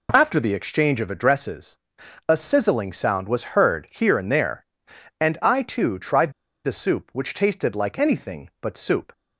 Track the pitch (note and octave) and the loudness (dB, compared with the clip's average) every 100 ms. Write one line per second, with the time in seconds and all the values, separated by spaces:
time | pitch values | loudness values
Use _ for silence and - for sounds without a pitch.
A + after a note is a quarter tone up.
0 | - C4 D4+ E3 A2 G2 - - D3+ B2 | 2 2 4 2 0 -2 -2 0 2 0
1 | F#2+ F#2 B2+ C#3 - D2+ - - _ _ | -4 0 2 2 -2 -10 -14 -20 _ _
2 | - - - D#3+ - C#4+ A3 B2 G2 - | -20 -8 0 0 4 2 4 0 -2 -2
3 | A#2 G2 F#2+ A#2+ - G#3 C#3+ D#2+ - - | -2 -2 -2 -4 0 2 4 2 -8 -2
4 | A3+ B2 F#2+ D3 F#2 A1+ _ _ _ - | 0 0 0 0 -2 -6 _ _ _ -20
5 | - _ D#3+ D#3 F#3 C4 B3+ - D#3+ F#2 | -20 _ -2 2 0 0 -2 -2 -2 -2
6 | - C#3 D#3+ - _ _ C#3 - F#3+ A#2 | 0 2 2 -4 _ _ -6 -4 -2 -2
7 | - B2+ C3 - G3+ - B2+ G#2 G2+ - | -2 -8 -6 -2 -2 0 -4 -2 -4 0
8 | D4+ F3+ - D#2+ - _ G#2+ - - A2+ | 0 0 -4 -12 -14 _ -8 -8 -2 -2
9 | - _ _ | -2 _ _